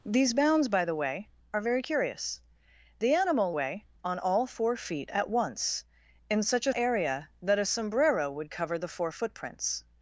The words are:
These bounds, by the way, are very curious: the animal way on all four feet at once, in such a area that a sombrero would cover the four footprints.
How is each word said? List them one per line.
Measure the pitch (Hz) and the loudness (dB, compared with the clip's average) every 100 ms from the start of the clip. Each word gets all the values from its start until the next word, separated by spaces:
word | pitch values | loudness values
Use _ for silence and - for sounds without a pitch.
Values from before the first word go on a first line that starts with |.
These | - 233 262 | 2 4 4
bounds, | 233 302 311 262 | 4 4 4 4
by | 196 | 2
the | 170 | 2
way, | 156 139 147 214 - - | 0 0 -2 -8 -20 -6
are | 214 | -4
very | 220 247 | 0 0
curious: | 254 302 165 - - - _ _ _ - - _ | 0 0 0 -2 -8 -8 _ _ _ -20 -20 _
the | 233 | 2
animal | 320 381 285 185 | 2 4 2 2
way | 151 135 185 - - | 0 -2 -4 -12 -8
on | 180 180 | -4 -2
all | 185 196 | 0 0
four | 254 - 226 | 0 -2 -2
feet | 240 - 151 - | -2 -4 -6 -2
at | 202 202 | -4 0
once, | 233 175 101 - - - _ _ _ _ | 0 -2 -4 -6 -6 -10 _ _ _ _
in | 214 | 0
such | 208 247 277 | 2 0 0
a | 247 | 0
area | 240 226 156 135 151 _ | 0 2 0 -2 -6 _
that | 180 202 | 0 2
a | |
sombrero | 196 - 214 220 311 202 143 | 2 -2 -2 2 2 2 -2
would | 143 151 | -4 -8
cover | - 160 170 | -6 -4 -2
the | 170 | -4
four | - 165 | -4 -4
footprints. | - 226 - - - - - _ _ | -2 -6 -6 -12 -8 -6 -8 _ _